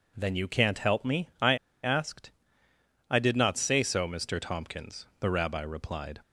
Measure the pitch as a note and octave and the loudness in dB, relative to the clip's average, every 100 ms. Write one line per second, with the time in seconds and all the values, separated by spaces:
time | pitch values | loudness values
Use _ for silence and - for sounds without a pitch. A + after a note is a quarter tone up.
0 | _ G#2 G2 F#2 F#2 - A2+ G2 G#2 G#2 | _ -4 -2 0 0 4 4 4 2 2
1 | B2+ D#3 E3+ _ A#2+ B2+ _ _ B2+ C#3+ | 0 -2 -4 _ 2 2 _ _ -2 -2
2 | D#3 - - _ _ _ _ _ _ _ | -2 -14 -20 _ _ _ _ _ _ _
3 | _ B2 B2 B2 A2+ - - C3+ B2+ F#2+ | _ 2 4 4 2 2 0 0 2 -2
4 | F2 E2+ - F2 - E2+ D#2+ E2 D#2+ - | -2 -4 -4 -6 -4 -6 -6 -12 -12 -16
5 | - _ G2+ F2+ E2 D2+ D#2 D#2 - D#2+ | -20 _ 0 0 -2 -4 -8 -10 -8 -8
6 | D2 D2 _ | -8 -14 _